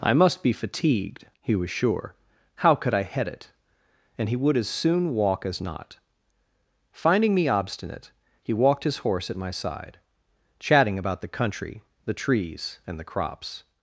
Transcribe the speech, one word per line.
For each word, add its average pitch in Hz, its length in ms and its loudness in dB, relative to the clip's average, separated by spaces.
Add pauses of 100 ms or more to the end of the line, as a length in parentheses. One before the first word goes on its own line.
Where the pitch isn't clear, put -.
I 113 120 4
must 165 300 4
be 127 80 4
fatigued, - 760 -2 (140)
he 113 140 0
was 90 140 -2
sure, - 460 -2 (400)
how 165 200 6
could 123 180 -2
I 101 100 2
head 104 240 -4
it? - 240 -12 (680)
and 107 100 0
he 123 80 0
would 139 200 2
as 110 120 0
soon 170 460 0
walk 98 300 2
as 92 160 -4
not. - 360 -8 (960)
Finding 208 420 2
me 180 140 2
obstinate, 101 640 -4 (320)
he 117 100 -2
walked 131 300 2
his 147 160 -2
horse 95 320 -2
at 87 60 -6
my 92 160 -6
side, - 480 -10 (600)
chatting 120 380 4
about 92 240 -4
the 87 60 -10
country, - 560 -6 (220)
the 110 100 -2
trees, 95 720 -2
and 80 140 -8
the 80 40 -10
crops. - 600 -6 (180)